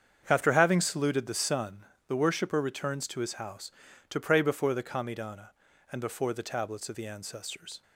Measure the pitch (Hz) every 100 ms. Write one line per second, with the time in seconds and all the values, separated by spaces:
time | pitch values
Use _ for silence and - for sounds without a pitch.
0 | _ _ - 143 151 135 170 185 - 151
1 | 143 135 120 110 - 139 104 98 - _
2 | _ 131 156 - 175 156 135 - 139 139
3 | - - 120 - 110 98 - - - -
4 | _ 151 - 156 147 139 139 123 - 135
5 | 120 113 107 101 104 _ _ _ _ 131
6 | 120 - 127 117 - 123 107 107 - 113
7 | 110 104 98 107 - - - - _